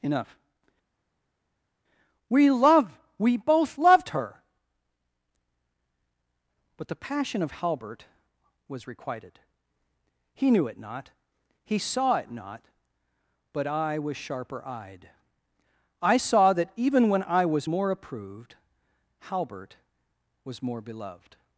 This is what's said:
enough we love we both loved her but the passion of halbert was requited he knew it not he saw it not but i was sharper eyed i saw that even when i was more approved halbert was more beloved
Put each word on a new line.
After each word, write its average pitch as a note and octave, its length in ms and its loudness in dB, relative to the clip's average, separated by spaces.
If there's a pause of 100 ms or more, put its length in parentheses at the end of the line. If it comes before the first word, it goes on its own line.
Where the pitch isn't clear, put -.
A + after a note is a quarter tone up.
enough C#3+ 360 -4 (1900)
we C#4+ 220 6
love C4 480 4 (200)
we A#3+ 180 4
both D4+ 420 2
loved F4 320 6
her A#2+ 320 -8 (2250)
but - 120 -14
the F#3 80 -8
passion C4+ 460 -6
of D3+ 100 -4
halbert A#2+ 540 -8 (640)
was C3 180 -12
requited A2+ 540 -12 (960)
he C4+ 160 0
knew F#3+ 180 4
it G#2 100 -12
not G#2+ 340 -14 (520)
he G#3+ 140 -4
saw B3+ 380 0
it - 140 -6
not G#2+ 380 -14 (880)
but C#3+ 100 -4
i D3+ 320 -4
was D3 200 -6
sharper B2+ 480 -10
eyed G2+ 420 -14 (920)
i G3+ 160 2
saw G3 340 4
that F3 240 -2
even B3 320 2
when G3 140 2
i F3+ 240 0
was D#3 240 -2
more F#3+ 240 -2
approved G#2+ 640 -12 (760)
halbert B2 460 -8 (680)
was B2+ 160 -14
more A#2+ 220 -6
beloved G#2+ 540 -14 (220)